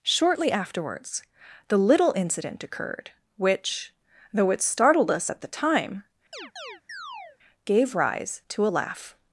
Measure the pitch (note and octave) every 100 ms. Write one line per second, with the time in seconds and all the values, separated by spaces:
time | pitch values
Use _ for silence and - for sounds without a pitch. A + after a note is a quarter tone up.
0 | - - E4+ E4+ E4 G3+ F3+ - D3 E2+
1 | - - _ _ - - _ G3+ G3 D#4
2 | F4 G3 F3 - - - - - - -
3 | - _ _ - F#3+ F#3+ - - - _
4 | _ _ - G#3 F#3+ F#3+ - - B3 E4
5 | E3+ D#3 - - - - D4+ C#4 B2 G3
6 | - _ _ C#5 D#4 F#5+ C#5 F#4 - G5
7 | B5+ A5+ F5 C#5 _ _ - G#3 C4 F3+
8 | C3+ - - - _ - G#3 E3 - -
9 | - _ _